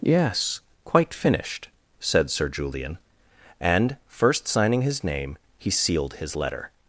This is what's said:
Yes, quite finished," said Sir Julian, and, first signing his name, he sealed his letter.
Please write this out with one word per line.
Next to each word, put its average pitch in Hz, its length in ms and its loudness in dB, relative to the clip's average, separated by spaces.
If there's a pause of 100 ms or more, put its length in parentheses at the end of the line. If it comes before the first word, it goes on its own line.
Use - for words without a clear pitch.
Yes, 151 600 0 (220)
quite - 300 2
finished," - 560 -2 (300)
said 78 300 2
Sir 76 200 -2
Julian, 69 480 -6 (600)
and, 104 380 2 (120)
first - 380 2
signing 117 340 2
his 135 220 -2
name, 71 340 -4 (200)
he - 120 -4
sealed 76 460 0
his 76 200 -10
letter. 67 380 -6 (160)